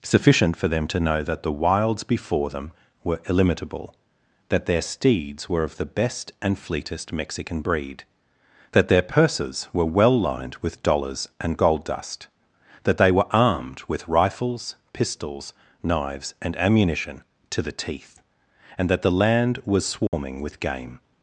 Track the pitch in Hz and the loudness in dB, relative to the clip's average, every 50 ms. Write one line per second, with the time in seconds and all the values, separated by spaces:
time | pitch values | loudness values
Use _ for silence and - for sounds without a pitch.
0 | - - - - - 170 160 - 104 82 85 - - 87 82 80 78 76 - 90 | -2 4 2 6 6 6 6 6 4 2 2 0 0 0 0 0 -2 -2 -2 0
1 | 85 80 78 78 76 78 82 78 - 82 76 73 80 87 95 101 110 113 113 107 | 0 0 0 -2 -2 -4 -6 -4 -4 -6 -4 0 2 2 2 2 2 0 -2 -4
2 | - - 120 110 - - - 76 71 71 69 69 71 82 - _ _ _ _ _ | -2 -4 -4 -4 -2 -2 -2 -2 -2 -4 -6 -8 -10 -12 -16 _ _ _ _ _
3 | _ 87 82 80 - - 92 92 95 90 82 - 76 78 - 76 - - _ _ | _ -4 -4 -4 -2 0 2 4 4 4 2 -2 -6 -10 -10 -12 -12 -14 _ _
4 | _ _ _ _ _ _ _ _ _ _ 101 90 - - 87 80 - - - _ | _ _ _ _ _ _ _ _ _ _ -2 0 0 0 0 0 -2 -4 -8 _
5 | - 135 120 87 73 71 73 73 - - 90 82 80 76 - - - 69 _ - | 2 2 2 2 -2 -8 -12 -12 -6 -4 -2 -2 -2 -4 -4 -8 -10 -6 _ -2
6 | 113 123 - - - - _ _ - 98 98 - - - 85 76 - - 87 82 | -2 -2 -4 -8 -14 -16 _ _ -2 -2 -2 -2 -4 -6 -6 -6 -4 -8 -10 -10
7 | - - - 78 76 - - - 82 - 85 80 76 - 85 78 71 67 67 - | -10 -8 -6 -6 -6 -6 -8 -12 -8 -6 -6 -4 -2 -2 -2 -2 -4 -8 -14 -16
8 | - _ _ _ _ _ _ _ _ _ _ _ _ _ - 98 92 - 95 90 | -20 _ _ _ _ _ _ _ _ _ _ _ _ _ 4 4 6 8 4 4
9 | - - - 147 165 151 - - 73 65 65 - - - - 87 82 80 80 98 | 4 4 2 4 4 4 2 -4 -6 -6 -8 -12 -12 -4 -2 0 0 2 4 4
10 | 104 123 131 120 92 73 65 64 65 64 - - - 85 - _ - 92 76 73 | 4 6 4 2 0 -2 -2 -4 -8 -12 -10 -6 -6 -6 -6 _ 0 0 0 0
11 | 69 67 67 - - - _ _ - 85 78 - 95 85 78 78 73 - 67 71 | -2 -6 -8 -10 -12 -12 _ _ -4 -4 0 2 2 2 2 0 -4 -6 -8 -8
12 | - - - _ - _ _ _ _ _ _ _ _ _ - - _ 101 92 - | -8 -14 -16 _ -18 _ _ _ _ _ _ _ _ _ -20 -2 _ 0 4 4
13 | 95 95 92 92 - - - 110 123 120 90 67 62 65 69 - - - 80 73 | 4 6 6 4 2 4 4 4 4 4 2 -2 -6 -10 -14 -14 -8 -6 -6 -6
14 | - - 80 82 92 98 - - 123 123 120 113 - - - _ _ _ - - | -4 2 2 2 2 2 0 -4 -6 -6 -6 -8 -10 -14 -16 _ _ _ -4 -4
15 | 120 - - _ 87 76 71 71 - - _ _ _ _ _ _ - 85 85 78 | -4 -4 -4 _ -8 -10 -8 -10 -14 -16 _ _ _ _ _ _ -2 -2 0 0
16 | 71 69 69 69 - - - _ - 87 - - 87 101 110 110 104 85 76 - | -2 -4 -8 -10 -12 -14 -14 _ -6 -6 -2 0 2 4 4 6 4 4 2 -2
17 | - 73 69 65 _ _ _ _ _ _ - - 80 73 71 - - - 76 67 | -6 -10 -12 -16 _ _ _ _ _ _ -6 -4 -4 -4 -8 -8 -8 -8 -10 -10
18 | - - _ - _ _ _ _ _ _ _ _ _ - - - 92 87 92 90 | -14 -20 _ -20 _ _ _ _ _ _ _ _ _ -16 -4 -2 2 2 2 2
19 | - 95 90 92 101 110 113 120 120 123 123 - - 107 98 95 - - - - | 2 2 4 4 4 4 4 2 2 0 -2 -4 -2 0 0 0 0 -2 -4 -4
20 | 110 104 - 76 69 67 65 67 73 76 - _ - 73 67 65 64 62 62 - | -2 -2 -2 -4 -6 -6 -8 -8 -8 -8 -8 _ -6 -6 -6 -6 -10 -12 -16 -18
21 | _ _ _ _ | _ _ _ _